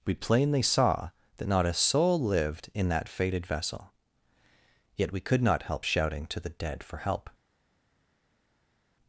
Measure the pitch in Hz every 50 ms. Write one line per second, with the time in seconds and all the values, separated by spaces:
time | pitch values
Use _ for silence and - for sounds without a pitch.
0 | _ 107 90 - - - 113 123 143 147 143 139 113 - - - 131 104 80 -
1 | - 87 _ _ _ _ _ - - 95 101 92 87 85 85 - - - - 143
2 | 170 180 180 165 131 107 98 87 76 76 78 - - - _ 104 95 90 82 80
3 | - - - - 92 92 92 90 85 - 78 78 - - - - - - _ _
4 | _ _ _ _ _ _ _ _ _ _ _ _ _ _ _ _ _ _ _ -
5 | 95 - 95 95 - - 127 123 123 107 85 78 - - 80 - - - - 87
6 | 78 76 76 73 73 - - - - 80 - _ 87 78 69 - - - - -
7 | - 98 92 - _ - - _ _ _ _ _ _ _ _ _ _ _ _ _
8 | _ _ _ _ _ _ _ _ _ _ _ _ _ _ _ _ _ _ _ _
9 | _